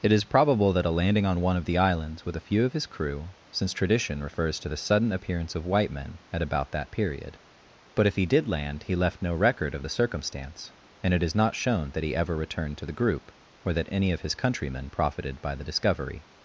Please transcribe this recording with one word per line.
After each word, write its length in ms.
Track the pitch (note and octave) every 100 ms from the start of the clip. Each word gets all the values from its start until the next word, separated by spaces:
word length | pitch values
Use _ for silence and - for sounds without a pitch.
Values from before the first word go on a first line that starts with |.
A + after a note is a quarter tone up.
It 100 | G#2+
is 120 | G#2+
probable 500 | G2+ C3 D3 A#2+ G2+
that 120 | F2+
a 60 | E2+
landing 360 | E2 F#2 G#2 G2
on 140 | F2+
one 160 | F2+ F2+
of 80 |
the 120 | E2+ F2
islands 480 | F#2+ E2+ D#2 D#2+
with 100 | -
a 120 | D#2+ -
few 180 | G#2
of 80 | B2+
his 140 | D3+ -
crew, 420 | - D2+ C#2+ E2+ - -
since 200 | - F#2+
tradition 520 | - F2+ A#2 - D2
refers 360 | D2 - E2 D2+
to 100 | D2
the 80 | D2+
sudden 340 | - G#2 A2+
appearance 420 | F#2+ - F2 E2
of 100 | E2
white 280 | E2+ G2+ G#2
men 300 | C#2+ C#2 F2 -
at 80 | E2
about 300 | D2+ D2 C#2
that 180 | D2+ C#2+
period; 480 | - G2 C#2+ - - - - - - -
but 140 | - G2+
if 80 |
he 100 | G2
did 220 | F2+ C3 D3
land 360 | D#2+ D2 D2+
he 120 | -
left 260 | F2+ F2+ -
no 140 | F2+
record 400 | E2 A2 C3 D2
of 100 | D2
the 60 | C#2
circumstance, 840 | - A#2+ D#2 - C#2 C2+ - - - - -
and 100 | F#2
it 80 | F2+
is 140 | E2+
not 180 | G#2 A2
shown 380 | - C3 G#2+ C#2+
that 140 | D#2
he 100 | D#2
ever 220 | D2 E2+ D#2+
returned 400 | D#2 - D2+ D2
to 80 |
the 80 | D#2
group, 400 | D2+ A#2 D2 - - - -
or 80 | F#2+
that 160 | E2+ -
any 220 | G2 F#2+
of 80 | E2
his 140 | D#2
countrymen 540 | - B2+ B2 C#2+ C2 C#2
profited 540 | - D2+ - C#2 C2+
by 140 | D2 C#2
the 80 |
discovery. 640 | C#2+ - G#2+ E2 C2+ D2 - -